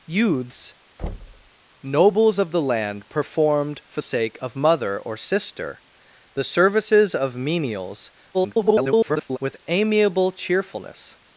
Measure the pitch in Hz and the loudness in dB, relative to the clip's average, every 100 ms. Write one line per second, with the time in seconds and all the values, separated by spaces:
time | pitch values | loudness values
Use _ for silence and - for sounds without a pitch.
0 | - 175 226 139 123 - - - _ - | -4 0 2 2 -2 -6 -8 -12 _ -10
1 | - - - - _ _ _ _ 135 143 | -10 -10 -16 -20 _ _ _ _ -2 4
2 | 196 208 220 196 175 170 139 113 107 104 | 4 6 2 2 0 0 0 0 -2 -6
3 | - 151 139 - 151 147 147 147 _ - | -6 -6 -4 0 2 2 -2 -8 _ -6
4 | - 123 113 - 123 135 151 160 107 98 | -4 -2 -2 -4 -10 0 2 2 0 -4
5 | 117 110 - 202 - - 78 - _ _ | -6 -8 -4 -2 -2 -6 -10 -10 _ _
6 | _ _ _ - 135 - 190 208 - 208 | _ _ _ -2 0 4 4 2 2 4
7 | 208 147 135 123 135 170 135 101 92 101 | 4 0 -4 -4 -4 -2 -4 -6 -8 -10
8 | - _ _ 190 190 226 202 214 135 226 | -12 _ _ -2 0 0 2 2 4 2
9 | - 156 - 127 135 - - 180 214 214 | 2 -2 -4 -4 -4 -6 -4 0 2 4
10 | 208 180 185 185 - 180 190 101 92 - | 4 2 0 -2 -2 -2 -2 -10 -12 -12
11 | - - _ | -12 -14 _